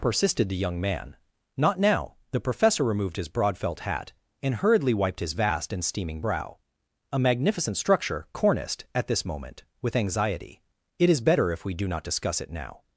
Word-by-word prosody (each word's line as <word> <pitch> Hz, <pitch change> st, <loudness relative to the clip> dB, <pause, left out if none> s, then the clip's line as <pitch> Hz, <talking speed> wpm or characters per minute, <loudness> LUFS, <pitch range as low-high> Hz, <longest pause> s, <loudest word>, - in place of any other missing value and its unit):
persisted 125 Hz, -, +2 dB
the 95 Hz, 0 st, -2 dB
young 90 Hz, -2 st, -3 dB
man. 100 Hz, 0 st, -3 dB, 0.4 s
"Not 170 Hz, +7 st, +3 dB
now!" 205 Hz, +1 st, +3 dB, 0.2 s
The -, -, -1 dB
professor 220 Hz, -9 st, +3 dB
removed 100 Hz, -7 st, -1 dB
his 90 Hz, -6 st, -4 dB
broad 100 Hz, +4 st, 0 dB
felt -, -, -4 dB
hat -, -, -5 dB, 0.3 s
and 135 Hz, -3 st, 0 dB
hurriedly 205 Hz, -, +4 dB
wiped 95 Hz, -3 st, -1 dB
his 80 Hz, -2 st, -3 dB
vast 105 Hz, +3 st, 0 dB
and 90 Hz, -4 st, -3 dB
steaming 80 Hz, -2 st, -3 dB
brow -, -, -3 dB, 0.5 s
a 135 Hz, -, -1 dB
magnificent 130 Hz, -, +2 dB
structure, -, -, +1 dB
corniced, -, -, +1 dB
at -, -, -1 dB
this -, -, +1 dB
moment, 70 Hz, -3 st, -9 dB, 0.2 s
with 120 Hz, 0 st, -2 dB
anxiety. 100 Hz, -7 st, -1 dB, 0.4 s
"It 175 Hz, -, +6 dB
is 160 Hz, -8 st, +5 dB
better 90 Hz, -, +4 dB
if 85 Hz, -1 st, -5 dB
we 100 Hz, -, -3 dB
do 100 Hz, +2 st, -3 dB
not 80 Hz, -3 st, -4 dB
discuss -, -, -1 dB
it -, -, -12 dB
now." 80 Hz, -6 st, -10 dB
100 Hz, 185 wpm, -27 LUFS, 90-135 Hz, 0.5 s, It